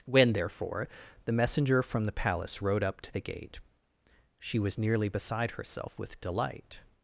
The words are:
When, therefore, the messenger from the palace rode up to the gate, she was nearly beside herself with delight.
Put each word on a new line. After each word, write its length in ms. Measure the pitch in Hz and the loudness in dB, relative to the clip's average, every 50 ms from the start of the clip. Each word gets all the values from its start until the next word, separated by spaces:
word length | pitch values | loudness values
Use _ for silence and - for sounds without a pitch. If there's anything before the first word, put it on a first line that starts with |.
| _ | _
When, 280 | - 123 131 127 120 104 | 4 6 8 8 8 6
therefore, 540 | 98 85 90 - - - 87 87 95 113 - - - - - - - - | 2 0 -2 -4 -6 -6 -4 -4 -6 -6 -8 -10 -20 -20 -20 -20 -8 -4
the 60 | - | 0
messenger 520 | 117 117 120 123 - 156 143 131 131 127 123 | 2 4 4 4 4 2 4 4 4 4 2
from 220 | - - 117 107 | 2 0 0 0
the 60 | 104 | 0
palace 500 | - - - 113 87 85 87 - - - | -2 0 0 0 0 0 -2 -4 -6 -2
rode 220 | 101 98 101 104 101 | 0 0 2 2 0
up 180 | 95 - - | -2 -4 -6
to 120 | - - - | -14 -6 -6
the 80 | 101 | -6
gate, 380 | - - - - - - - - - _ _ _ _ _ _ _ _ _ _ _ _ _ _ _ | -6 -6 -10 -10 -10 -12 -16 -18 -18 _ _ _ _ _ _ _ _ _ _ _ _ _ _ _
she 180 | - - - | -8 -2 0
was 200 | 113 101 101 - | 0 0 0 0
nearly 320 | - 110 110 113 110 107 101 | 0 2 2 2 2 2 0
beside 420 | - 101 - - 113 110 117 117 | 0 -2 -2 -2 0 -2 -2 -4
herself 480 | - - - - - - - - - - | -4 -8 -8 -8 -8 -8 -8 -8 -8 -10
with 220 | 52 - - - | -10 -10 -10 -8
delight. 600 | - 90 87 104 127 - - - _ _ - - - - _ _ | -6 -4 -2 -2 -2 -2 -6 -12 _ _ -20 -20 -20 -20 _ _